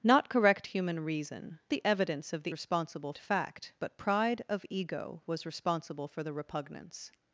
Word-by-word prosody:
Not 255 +6 +8
correct 205 -5 +7
human 175 -4 -1
reason, 155 +4 -5
the 295 - +1
evidence 175 -7 +2
of 155 - -5
the 165 -1 -4
responsible 160 -2 -2
fact, - - -2
but - - -6
pride 220 +4 +3
of 205 -2 -2
ego, 185 -2 -5
was 165 0 -3
responsible 165 -2 -2
for 155 +2 -6
the 155 - -5
repugnance. 150 0 -8
165 Hz, 155 wpm, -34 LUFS, 155-200 Hz, -, Not